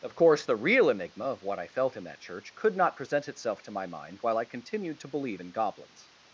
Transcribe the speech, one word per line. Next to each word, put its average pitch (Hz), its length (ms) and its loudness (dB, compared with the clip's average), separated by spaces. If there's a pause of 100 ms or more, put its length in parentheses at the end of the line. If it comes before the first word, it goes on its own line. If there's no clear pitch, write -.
Of 120 140 -10
course 160 320 6
the 131 80 4
real 170 340 4
enigma 98 360 -4
of 110 180 -4
what 98 160 -4
I 85 80 -8
felt 127 280 -2
in 98 100 -10
that 76 140 -14
church - 360 -14
could 214 200 0
not 180 220 2
present 143 320 -2
itself 113 360 -6
to 113 80 -14
my 95 140 -6
mind 82 360 -12
while 113 160 0
I 117 80 0
continued 160 540 -8
to 147 80 -14
believe 135 340 -6
in 90 120 -12
goblins. - 600 -6 (220)